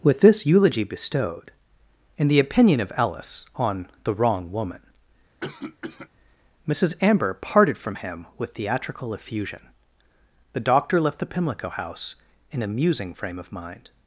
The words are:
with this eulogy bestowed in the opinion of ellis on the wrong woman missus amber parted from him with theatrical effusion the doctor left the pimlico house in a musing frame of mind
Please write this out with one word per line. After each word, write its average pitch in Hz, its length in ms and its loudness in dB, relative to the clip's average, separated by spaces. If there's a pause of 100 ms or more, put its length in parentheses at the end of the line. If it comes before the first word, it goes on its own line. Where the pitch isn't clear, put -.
with 147 200 4
this 208 240 8
eulogy 156 400 4
bestowed - 640 -6 (640)
in 147 120 2
the 143 100 6
opinion 151 400 6
of 98 160 -4
ellis 95 480 -4 (140)
on 98 280 -2 (200)
the 110 80 0
wrong 95 360 0
woman 110 300 -6 (1900)
missus 151 340 -2
amber 175 360 2
parted 180 420 2
from 98 200 -8
him 85 300 -12 (120)
with - 160 -6
theatrical 117 600 -6
effusion 104 460 -8 (920)
the 127 80 -4
doctor 139 400 2
left 151 180 -2
the - 60 -4
pimlico 151 420 -4
house - 480 -10 (360)
in 127 100 -4
a 104 60 -2
musing 110 460 -2
frame 90 240 -8
of 87 140 -12
mind 87 380 -14 (160)